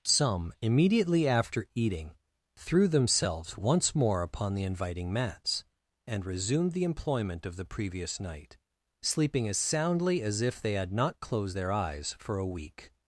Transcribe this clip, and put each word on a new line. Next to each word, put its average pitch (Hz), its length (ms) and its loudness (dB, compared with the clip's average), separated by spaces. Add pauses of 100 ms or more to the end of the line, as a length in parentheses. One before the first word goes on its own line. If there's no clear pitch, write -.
Some, 90 580 2
immediately 170 640 4
after 135 480 0
eating, 87 400 -2 (400)
threw 190 320 4
themselves 107 680 2
once 131 360 2
more 107 300 2
upon 98 320 -2
the 98 80 0
inviting 90 500 -4
mats, - 500 -4 (440)
and 101 180 -4
resumed 110 480 0
the 180 100 -2
employment 120 640 -2
of 90 100 -6
the 92 100 -8
previous 90 540 -6
night, 82 380 -10 (440)
sleeping 143 460 0
as 101 100 -2
soundly 175 640 0
as 104 200 -2
if 123 200 -2
they 107 120 0
had 95 180 -2
not 120 280 0
closed 98 380 -2
their 92 160 -2
eyes 80 480 -4
for 104 180 -4
a 95 100 -2
week. 87 440 -10 (160)